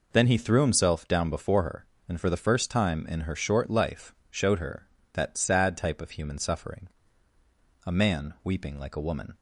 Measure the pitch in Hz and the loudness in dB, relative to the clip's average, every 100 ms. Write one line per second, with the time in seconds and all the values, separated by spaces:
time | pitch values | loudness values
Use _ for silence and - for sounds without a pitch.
0 | _ 113 123 117 - 117 143 104 90 85 | _ 4 6 4 4 4 4 4 4 2
1 | - 87 82 69 - 98 80 - _ _ | 0 0 2 -2 2 2 2 -6 _ _
2 | - 87 95 85 - 123 - 123 98 78 | -10 -2 0 0 0 0 0 0 0 -2
3 | - 82 80 76 - 107 - 110 76 - | -4 -6 -4 -4 0 0 2 0 0 -4
4 | - _ _ - 98 98 76 - _ _ | -20 _ _ -2 0 2 -2 -10 _ _
5 | _ - 69 - - 92 95 85 87 78 | _ -4 -4 -4 0 2 2 0 -4 -4
6 | 78 - 76 71 - 82 - - 92 _ | -10 -8 -8 -6 -4 -4 -6 -14 -18 _
7 | _ _ _ _ _ _ _ _ - 87 | _ _ _ _ _ _ _ _ -4 2
8 | 104 78 73 - 95 92 78 69 69 76 | 2 0 -6 -8 -4 -4 -6 -10 -8 -6
9 | 76 - 50 - | -4 -6 -8 -16